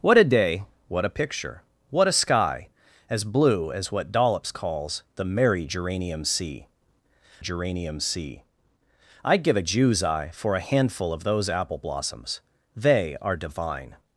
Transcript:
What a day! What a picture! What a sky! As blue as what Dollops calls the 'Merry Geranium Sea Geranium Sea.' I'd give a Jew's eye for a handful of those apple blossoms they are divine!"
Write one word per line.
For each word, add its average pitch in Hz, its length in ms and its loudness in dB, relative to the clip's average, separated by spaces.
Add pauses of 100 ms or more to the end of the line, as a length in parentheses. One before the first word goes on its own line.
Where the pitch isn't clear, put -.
What 226 160 8
a 226 60 10
day! 101 400 4 (240)
What 90 180 0
a 95 60 -2
picture! - 500 -6 (300)
What 185 160 4
a 190 40 2
sky! 95 580 0 (380)
As 110 160 -2
blue 107 480 2
as 95 200 -6
what 98 200 -4
Dollops 113 400 2
calls 76 520 -6 (120)
the 98 80 -6
'Merry 95 440 2
Geranium 90 580 -4
Sea 76 400 -6 (760)
Geranium 87 600 -6
Sea.' 73 400 -8 (840)
I'd 165 200 2
give 143 120 2
a 98 60 2
Jew's 104 400 2
eye 78 320 -2
for 104 220 -2
a 92 40 0
handful 107 540 0
of 80 80 -8
those 104 260 0
apple 87 300 -4
blossoms 69 600 -8 (360)
they 107 460 2
are 95 140 -2
divine!" 76 580 -8 (220)